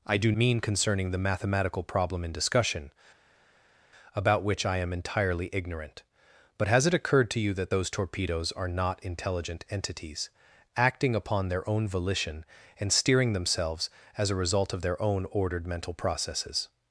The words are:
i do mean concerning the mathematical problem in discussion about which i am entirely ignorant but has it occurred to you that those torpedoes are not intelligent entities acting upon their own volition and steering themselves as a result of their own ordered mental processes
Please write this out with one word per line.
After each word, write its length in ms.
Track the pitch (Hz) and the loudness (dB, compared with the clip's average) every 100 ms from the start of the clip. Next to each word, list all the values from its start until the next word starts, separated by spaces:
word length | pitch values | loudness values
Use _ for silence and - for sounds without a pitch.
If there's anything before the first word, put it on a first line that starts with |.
i 120 | - 104 | 2 2
do 140 | 110 107 | 4 4
mean 240 | 123 117 | 4 4
concerning 500 | - 98 - 98 92 | 0 0 2 2 0
the 80 | 92 | 0
mathematical 640 | 95 92 101 98 95 - | 0 0 0 0 0 -2
problem 400 | 87 98 87 90 | -2 0 0 -2
in 100 | 85 | -4
discussion 600 | 76 - 127 110 85 71 _ - _ _ _ _ _ _ _ _ - - | -4 2 2 2 -4 -10 _ -20 _ _ _ _ _ _ _ _ -20 -8
about 300 | - 98 104 | 0 2 2
which 220 | 98 95 101 | 2 0 0
i 100 | 92 | 0
am 140 | 87 | -2
entirely 560 | 90 - - 98 87 92 | -4 -2 0 0 0 -2
ignorant 500 | 98 87 82 76 - _ _ _ - _ - | -4 -6 -8 -10 -16 _ _ _ -20 _ -4
but 100 | 101 | 4
has 180 | 123 156 | 4 4
it 60 | |
occurred 380 | 170 - 139 117 | 0 4 4 4
to 80 | 117 | 2
you 140 | 104 | 0
that 180 | 95 92 | 0 0
those 220 | 95 92 | 0 0
torpedoes 600 | - 92 - 90 82 85 | -2 -4 -2 -2 -2 -4
are 160 | - 90 | -4 -4
not 340 | 87 92 92 | 0 0 -2
intelligent 600 | 95 85 98 90 82 85 - | -8 -6 -2 -4 -4 -10 -6
entities 600 | 101 - - 80 73 - _ _ - _ | -6 -6 -8 -10 -8 -10 _ _ -20 _
acting 400 | - 127 - 135 | 2 2 4 0
upon 340 | 110 - 104 92 | 0 0 0 0
their 180 | 90 104 | -2 0
own 180 | 107 107 | 0 0
volition 580 | 92 90 95 - 78 - - - - | -2 0 -2 -4 -8 -14 -20 -20 -6
and 120 | 101 | 0
steering 420 | - - 127 123 | 2 4 4 4
themselves 580 | 98 90 - 82 82 - - - - | 0 0 0 -2 -4 -8 -10 -14 -4
as 140 | 101 | 0
a 40 | |
result 380 | 95 87 98 98 | 0 2 2 0
of 80 | 95 | -2
their 200 | 90 90 | -2 0
own 260 | 107 98 92 | 0 0 -2
ordered 360 | 104 92 87 87 | -2 0 -2 -4
mental 260 | 85 - | -6 -6
processes 760 | 85 92 82 - 78 - - - _ _ | -2 -2 -2 -4 -6 -4 -6 -6 _ _